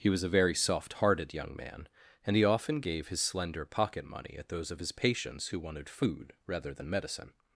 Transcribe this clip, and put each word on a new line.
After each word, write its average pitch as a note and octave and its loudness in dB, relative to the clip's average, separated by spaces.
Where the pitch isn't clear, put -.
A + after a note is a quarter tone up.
He G#2 6
was F#2+ 4
a F2+ -2
very F#2 6
soft - 0
hearted F#2 2
young D2 -6
man, - -12
and G#2 2
he G#2+ 8
often A2+ 4
gave E2 -2
his F2 -2
slender E2 -2
pocket - 0
money - -12
at D2 -10
those E2 -4
of D#2+ -8
his E2+ -4
patients - -2
who F#2 -4
wanted D#2 -8
food D2 -2
rather D2+ -4
than C#2 -10
medicine. - -4